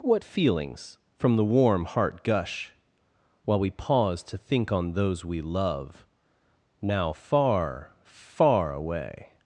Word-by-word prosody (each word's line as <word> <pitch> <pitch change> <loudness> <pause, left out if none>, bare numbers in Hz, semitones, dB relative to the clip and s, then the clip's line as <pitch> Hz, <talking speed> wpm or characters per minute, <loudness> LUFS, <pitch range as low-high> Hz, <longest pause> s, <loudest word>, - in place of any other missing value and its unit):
What 230 -6 +3
feelings 85 - -1 0.2
from 120 -3 +3
the 110 -1 +3
warm 110 -6 +4
heart - - -2
gush, - - -2 0.7
While 105 -1 +2
we 95 0 +1
pause 100 - 0
to - - -10
think 110 +2 -1
on 90 -3 -1
those 95 -2 -1
we 85 -1 -5
love, 80 -4 -4 0.7
Now 100 -6 -1
far, 90 - 0
far - - +2
away! 80 +3 -8
95 Hz, 125 wpm, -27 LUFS, 85-115 Hz, 0.7 s, warm